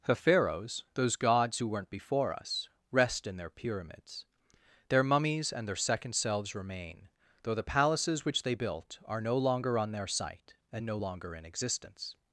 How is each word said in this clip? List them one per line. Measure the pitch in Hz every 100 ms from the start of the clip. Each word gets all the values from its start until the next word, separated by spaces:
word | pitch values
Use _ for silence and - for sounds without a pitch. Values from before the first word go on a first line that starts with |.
"The | -
pharaohs, | 120 - 180 98 80 113 - -
those | - 127 -
gods | 120 120 120 -
who | 117
weren't | 104 98
before | 98 - 139 120
us, | - - - - _ _
rest | 131 123 - 104
in | 92
their | 85
pyramids; | - 120 101 82 - - - - _ _ _ _ _ _
their | 135
mummies | 135 143 156 156 151
and | 123 107
their |
second | 92 - 113 -
selves | - 113 104 101
remain, | 104 95 92 85 - 98 _ _ _
though | -
the | 110
palaces | - 139 147 160 - 156
which | 156 139
they | 127
built | 120 113 80 - - -
are | 110
no | 110 127
longer | 131 127 127 117
on | 107
their | 107 98
site, | - 85 85 - - _
and | 113
no | 113 107
longer | 98 90 87 82
in | 80
existence. | - 123 - - - - - _